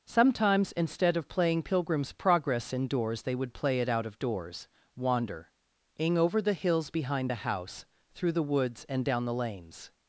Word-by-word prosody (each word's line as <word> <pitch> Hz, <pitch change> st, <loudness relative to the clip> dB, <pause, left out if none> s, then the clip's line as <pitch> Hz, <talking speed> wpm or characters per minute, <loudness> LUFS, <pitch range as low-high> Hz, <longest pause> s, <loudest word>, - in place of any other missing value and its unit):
Sometimes, 215 Hz, -5 st, +4 dB
instead 170 Hz, +1 st, +1 dB
of 165 Hz, -4 st, -2 dB
playing 165 Hz, -3 st, +1 dB
Pilgrim's 165 Hz, -5 st, -1 dB
Progress 145 Hz, -, +2 dB
indoors 125 Hz, -4 st, -1 dB
they 130 Hz, -, -2 dB
would 125 Hz, -1 st, -4 dB
play 130 Hz, -2 st, 0 dB
it 125 Hz, -, -1 dB
out 115 Hz, -1 st, +1 dB
of 110 Hz, -1 st, -10 dB
doors, 90 Hz, -9 st, -5 dB, 0.3 s
wander 125 Hz, -3 st, -2 dB, 0.5 s
ing 165 Hz, +2 st, +2 dB
over 175 Hz, +6 st, +3 dB
the 210 Hz, 0 st, +2 dB
hills 165 Hz, -3 st, 0 dB
behind 140 Hz, -5 st, -2 dB
the 125 Hz, -, -1 dB
house, 90 Hz, -3 st, -5 dB, 0.3 s
through 175 Hz, -2 st, -1 dB
the 165 Hz, -1 st, +1 dB
woods 135 Hz, -3 st, -1 dB
and 130 Hz, -1 st, -1 dB
down 120 Hz, -3 st, 0 dB
the 120 Hz, -, -2 dB
lanes. 105 Hz, -9 st, -7 dB
135 Hz, 170 wpm, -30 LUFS, 120-170 Hz, 0.5 s, Sometimes